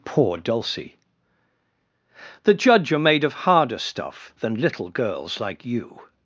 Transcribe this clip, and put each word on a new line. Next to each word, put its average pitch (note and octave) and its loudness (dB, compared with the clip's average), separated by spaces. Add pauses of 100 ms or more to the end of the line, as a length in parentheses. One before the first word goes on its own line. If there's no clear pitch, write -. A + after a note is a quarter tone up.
Poor G2 0
Dulcie. G#2+ -6 (1500)
The G#3+ 6
judge G#3+ 4
are D3+ 0
made D#3 4
of C#3+ -2
harder D#3 2
stuff - -12
than A2+ -2
little G2+ -4
girls F2+ -6
like G2 -8
you. A#2+ -8 (220)